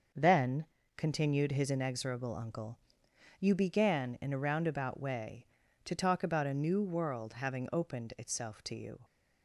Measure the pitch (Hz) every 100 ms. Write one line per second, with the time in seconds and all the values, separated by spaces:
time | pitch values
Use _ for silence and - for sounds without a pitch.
0 | _ 143 156 175 127 139 160 _ _ -
1 | 156 147 147 143 143 135 139 135 131 123
2 | 131 123 123 101 113 113 110 120 _ _
3 | _ _ - - 190 196 190 208 214 151
4 | 127 123 139 139 143 156 165 139 131 -
5 | 135 123 110 113 - _ _ _ - 175
6 | 185 180 175 160 139 139 151 196 202 170
7 | 165 120 110 120 135 127 127 170 170 123
8 | 113 - 113 - 117 107 - 113 110 -
9 | 123 _ _ _